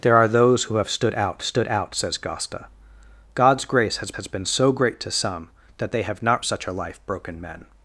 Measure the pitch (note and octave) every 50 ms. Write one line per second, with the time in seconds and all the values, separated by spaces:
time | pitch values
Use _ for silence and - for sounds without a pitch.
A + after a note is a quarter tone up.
0 | - B2 A#2 A#2 A2+ G#2+ A2+ A#2 A#2+ B2 B2+ A2+ - - A2 G#2+ G2 - - -
1 | B2+ A2 - A2+ G2+ F#2+ - - - - - B2 A2 - A2+ G2+ F2+ - - -
2 | - F2+ - - - E2+ D#2+ - - - F#2 - - - - _ - - - -
3 | - - - - - _ _ - B2 C3 C3+ C3 - - C3 B2+ A2+ G2 - -
4 | - G2 - - G2+ - - F#2+ F#2+ - - - C3 C#3 C3 C3 C3 A#2 - -
5 | - G2 - - - G#2 F2+ E2 E2 - _ _ _ _ - - A#2 G#2 - A2+
6 | G#2+ G#2+ G#2 - A#2 A#2 A#2+ A#2+ - - A2 - - - F#2 F#2+ F2 E2+ - -
7 | _ - G2 F2 - F2+ E2 E2 E2+ E2 D#2+ - - _ - _